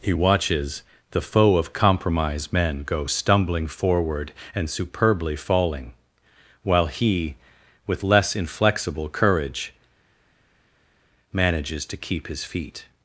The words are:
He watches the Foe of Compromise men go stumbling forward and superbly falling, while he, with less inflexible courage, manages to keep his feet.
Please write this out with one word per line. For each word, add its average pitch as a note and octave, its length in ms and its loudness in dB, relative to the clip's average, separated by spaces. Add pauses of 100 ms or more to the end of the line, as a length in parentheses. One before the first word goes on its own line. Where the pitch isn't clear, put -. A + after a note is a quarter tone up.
He G2 120 -2
watches E2+ 680 0 (280)
the - 120 0
Foe G#2+ 340 6
of E2+ 180 -2
Compromise E2 760 0
men D#2+ 320 0
go D2+ 220 -4
stumbling E2+ 640 0
forward D#2+ 680 -2 (220)
and E2+ 160 -4
superbly E2+ 680 -2
falling, D2+ 560 -2 (720)
while F2 240 4
he, E2+ 500 -2 (500)
with F#2+ 180 -4
less G2 320 4
inflexible F2 720 -2
courage, D#2+ 680 0 (1600)
manages E2 560 -2
to - 100 -10
keep - 320 -6
his D2+ 160 -10
feet. - 440 -10 (180)